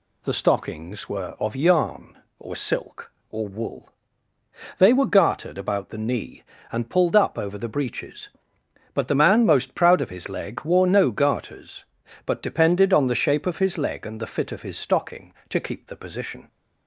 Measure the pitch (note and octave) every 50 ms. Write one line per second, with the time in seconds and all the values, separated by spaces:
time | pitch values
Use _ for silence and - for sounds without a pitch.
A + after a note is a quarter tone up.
0 | _ _ _ _ _ - - - - F3 C#3 A#2 - - E2+ D#2 E2 F2 G#2 -
1 | - - G#2 G2 F2+ E2+ - _ A2+ G#2+ A2 C3 D3 F3 F3+ D#3 A#2 E2+ C#2 C#2
2 | - - - - _ _ _ _ - - F2+ - - - D#3+ - - - _ -
3 | - - _ _ _ _ - A2 A2 G2+ F#2+ G#2+ A2+ G2 C#2 B1+ - _ _ _
4 | _ _ _ _ _ _ _ _ _ _ _ - - - - _ F#3 G#3+ B3+ C4
5 | C4+ F3 - G3+ E3+ C3 F2+ - - F2 D2+ F#2+ F#2+ G2+ G#2 G2+ F#2+ _ - A2
6 | A2 A2+ B2+ A2+ D2 - - - _ _ - - - - - A#2 A2+ - - F#3
7 | F3+ E3+ E3 G#3 E3 - _ A#2+ G#2+ G2+ G2 G2 A2+ A2+ G#2+ C#3+ C#3+ A#2 - -
8 | - - - - - - _ _ _ _ _ _ _ _ _ _ _ _ _ C#3+
9 | B2+ - C#3+ C3+ D3+ E3+ G3+ A#3 A#3 F#3+ D3+ C3 - - _ - F3 F3 F3+ D#3+
10 | C3 - F#2 F2+ - - F#2+ F#2 E2+ F#2 B2 - - D#3 F3 F3+ F#3 F3+ F#3 G3+
11 | F3+ C3 G#2 - C#3 C#3+ B2 D2+ - - - C#2 - - - - _ _ _ _
12 | _ - - - _ - A#2+ - - B2+ - - D#3+ E3 F3+ F3 F#3+ F#3 F#3+ D3+
13 | C3+ B2 B2 - - D#3+ C#3+ D3+ - F#3 E3 - F#3+ F#3+ - E3 C#3 G2+ D2+ -
14 | - G#2 A2 G#2+ A2 - - - - - A#2 G2+ - G2+ F2+ - - - F#3+ E3
15 | - - - - G2 F2+ _ _ _ _ - E3+ - - - - _ - - -
16 | - F2+ E2+ A#2 B2+ - - - - _ _ _ _ _ _ _ _